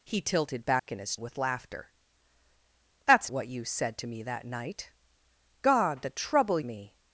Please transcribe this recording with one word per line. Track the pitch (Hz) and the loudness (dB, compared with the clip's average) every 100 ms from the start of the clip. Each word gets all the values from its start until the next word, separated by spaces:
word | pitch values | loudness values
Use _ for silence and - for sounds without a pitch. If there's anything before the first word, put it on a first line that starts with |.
He | - 208 | -4 -4
tilted | - 175 147 123 | 0 0 0 -4
back | 127 127 - | 0 0 0
in | 104 | -8
his | 98 - | -6 -8
with | 117 - | -8 -2
laughter. | 131 127 - - - _ _ _ _ _ _ _ _ _ _ _ - | -2 -2 -8 -14 -14 _ _ _ _ _ _ _ _ _ _ _ 6
"That's | 262 - | 6 6
what | 120 113 | -6 -6
you | 127 | -8
said | 113 - 123 110 | -6 -2 -4 -4
to | 120 | -8
me | 113 | -8
that | 113 120 | -6 -8
night. | 120 120 123 - - _ _ _ _ _ _ _ | -8 -8 -8 -10 -14 _ _ _ _ _ _ _
God, | 269 262 180 135 | 4 4 2 0
the | 135 | -6
trouble | - - 294 214 170 | -6 2 4 4 2
me!" | 123 107 101 _ _ | 0 -10 -14 _ _